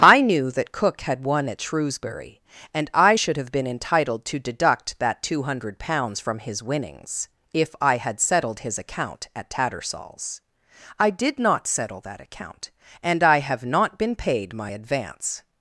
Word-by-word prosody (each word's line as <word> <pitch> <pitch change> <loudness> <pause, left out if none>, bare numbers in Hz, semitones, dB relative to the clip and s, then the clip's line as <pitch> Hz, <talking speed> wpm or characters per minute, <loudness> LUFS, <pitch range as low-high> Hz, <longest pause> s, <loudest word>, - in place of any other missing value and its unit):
I 250 +4 +13
knew 165 - +3
that 125 - -3
Cook 200 -5 0
had 135 -3 -3
won 145 +1 +1
at - - -7
Shrewsbury, 150 -4 -4 0.3
and 155 -1 -2
I 205 +2 +8
should 180 -8 +2
have 135 -4 -6
been 135 -1 -1
entitled 125 -1 0
to 150 - -4
deduct 125 -3 +1
that - - 0
two 155 -4 -2
hundred 120 -7 -6
pounds 125 -11 -2
from 110 -1 -4
his 110 0 -7
winnings, 125 - -5 0.3
if 160 -1 0
I 140 -3 +5
had 115 -2 -5
settled 155 - +2
his - - -4
account - - -7
at - - -10
Tattersall's. - - -4 0.6
I 210 0 +5
did 260 +9 -1
not 225 -4 +2
settle - - -1
that - - -13
account, - - -13 0.3
and 170 0 +3
I 150 -2 +8
have 130 -2 -4
not 210 - +2
been 225 +2 0
paid 100 - -2
my 105 -2 -8
advance. 110 +4 -4
140 Hz, 175 wpm, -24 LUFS, 120-165 Hz, 0.6 s, I